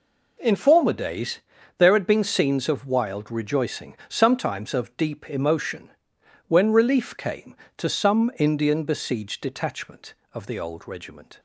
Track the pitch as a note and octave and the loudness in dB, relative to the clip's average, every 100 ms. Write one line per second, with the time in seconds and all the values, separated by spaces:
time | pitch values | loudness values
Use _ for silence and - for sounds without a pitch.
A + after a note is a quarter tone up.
0 | _ _ _ _ C#4 G3+ C4+ E4 B3+ A2 | _ _ _ _ 0 2 6 6 6 -2
1 | F2+ F2+ A#2+ - _ _ - _ F3+ G#3 | -4 -4 -8 -10 _ _ -20 _ 6 6
2 | F3+ A3 G#3 - C#3 C#3 C#3+ C3+ C3 B2+ | 2 2 2 0 0 0 -2 -4 -2 -2
3 | G#2+ G2+ G#2+ A2+ G#2 C#3 A#2+ - C#2 - | -2 -6 -6 -6 -2 -2 -2 -6 -16 -20
4 | - - A3+ B3+ C3+ G2 - C3+ A2+ - | -12 2 4 4 -2 -6 -4 -6 -6 -4
5 | D#3 D3 - C#3+ C#3+ D#3+ - D#3 - _ | -4 -4 -8 -2 0 0 -4 -10 -18 _
6 | _ _ _ _ _ E3 G#3+ A3 A#3 C4+ | _ _ _ _ _ 2 4 4 4 0
7 | - - A2+ D2 - - - - E3 - | -2 -8 -8 -8 -14 -20 -20 -6 -6 0
8 | G3+ A3 A#3 - D3+ D3+ D3 D3+ D3+ D3 | 2 2 0 0 0 2 0 0 -2 -6
9 | - A2+ G2+ - C3 - D3+ - - - | -4 -6 -6 -8 -10 -6 -8 -6 -16 -18
10 | - - _ A#2 G2+ G#2+ E2+ E2 - F#2 | -20 -20 _ -14 -8 -8 -8 -10 -12 -12
11 | - D2+ B1+ - | -12 -18 -20 -20